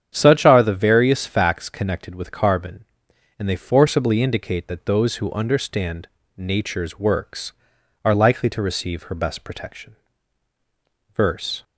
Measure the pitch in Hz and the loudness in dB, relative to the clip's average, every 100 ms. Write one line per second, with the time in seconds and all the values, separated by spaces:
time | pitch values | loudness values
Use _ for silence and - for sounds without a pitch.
0 | _ - 147 151 156 127 110 95 107 113 | _ 4 6 8 8 6 4 0 4 4
1 | 123 135 - - 87 - - - 98 90 | 4 0 -2 0 0 0 -10 -6 -6 -6
2 | - 90 90 - 104 92 90 - _ _ | -10 -12 -12 -2 0 0 -4 -16 _ _
3 | _ _ _ _ 98 92 - 127 147 - | _ _ _ _ -6 -6 2 4 4 2
4 | 123 110 131 117 - 90 - 90 - 104 | 0 0 0 -2 -4 -6 -6 -8 -2 0
5 | 117 - 98 101 113 135 - 107 87 85 | 0 -2 -6 -4 -4 -4 -4 -6 -6 -8
6 | 85 _ _ - 92 98 104 95 82 - | -14 _ _ -12 -4 -4 -4 -6 -8 -4
7 | 104 95 - - - _ _ _ _ _ | 0 0 -4 -14 -16 _ _ _ _ _
8 | 110 104 110 - 117 110 98 - 92 85 | 0 4 4 4 -4 -2 -6 -6 -8 -8
9 | - 85 85 - - - - - - - | -10 -6 -6 -6 -14 -14 -14 -16 -20 -20
10 | _ _ _ _ _ _ _ _ _ _ | _ _ _ _ _ _ _ _ _ _
11 | _ - 98 82 - - _ | _ -2 -2 -2 -10 -12 _